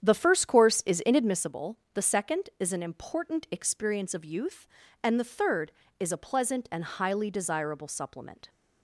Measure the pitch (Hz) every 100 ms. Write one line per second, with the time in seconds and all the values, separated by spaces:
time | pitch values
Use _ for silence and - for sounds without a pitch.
0 | 214 208 339 370 - 247 226 - - 180
1 | 233 277 226 185 160 - 160 233 _ -
2 | - 202 - 330 - _ 185 180 170 165
3 | - 320 339 320 - 175 - - 214 208
4 | 185 170 156 165 330 - - - - _
5 | 233 233 240 - 403 190 156 _ _ _
6 | 175 165 - 269 254 262 240 170 165 -
7 | 190 196 214 202 175 160 151 147 151 -
8 | 135 131 123 - - _ _ _